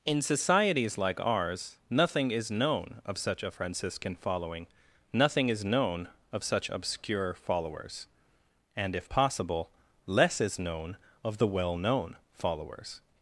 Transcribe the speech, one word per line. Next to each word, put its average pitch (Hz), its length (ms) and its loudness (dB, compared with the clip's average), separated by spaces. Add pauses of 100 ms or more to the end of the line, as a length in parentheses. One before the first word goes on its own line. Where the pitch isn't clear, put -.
In 147 200 2
societies 156 720 4
like 95 220 0
ours 90 580 0 (100)
nothing 139 440 2
is 110 180 -2
known 113 560 -2
of 98 140 -4
such - 240 -2
a 95 80 -4
Franciscan 90 640 -4
following. 85 500 -4 (480)
Nothing 135 360 4
is 107 140 0
known 98 440 0 (260)
of 107 100 -4
such - 280 -2
obscure 98 640 -4
followers; - 720 -4 (680)
and 95 200 -2
if - 160 -6
possible 87 640 0 (360)
less 127 320 4
is 104 180 0
known 85 400 -4 (280)
of 107 120 -2
the 113 120 6
well 90 260 2
known 98 420 0 (160)
followers. - 720 -4 (200)